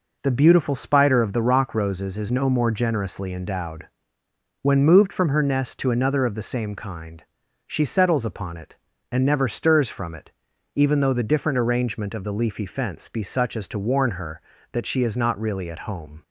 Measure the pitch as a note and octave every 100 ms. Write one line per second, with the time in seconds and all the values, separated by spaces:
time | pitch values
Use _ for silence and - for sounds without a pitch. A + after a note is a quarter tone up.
0 | _ _ C#3+ B2 D#3 E3+ D#3 C3+ - C#3+
1 | C#3+ B2+ A2 A2+ A#2 C3 C3 A2 G2+ F#2
2 | G2 G2 G#2 B2 C#3 B2 A#2 G#2+ A#2 A2
3 | G2 - F#2+ F#2 F#2 F#2 E2+ D#2+ - _
4 | _ _ _ _ _ _ C#3 C#3 D3 F#3
5 | G3+ - F3 D3 C#3+ C3 B2+ - C3 A#2+
6 | C3+ C#3 B2+ G#2+ - B2 G#2 G2+ G#2 E2+
7 | E2 E2 _ _ _ _ _ - D3 -
8 | F3+ D3+ A2 - F2+ E2+ - - _ _
9 | _ B2 C3+ C#3+ C3 - E3 D#3 C3 -
10 | E2+ D#2+ - _ _ _ _ - C#3+ D3
11 | C3+ B2 A2 D3 D#3+ C3 A#2 B2 B2 -
12 | G2+ G#2+ G2 G#2 A#2 - G2 - A#2 E2
13 | - A2+ G2+ C3 B2 A2+ G2+ G#2 G#2 C3+
14 | C3 F2 D#2+ D#2+ _ _ _ A#2 - C3
15 | A#2+ A2 A#2+ G2 A2 G2 F2 D#2+ - F#2
16 | D2+ D2+ _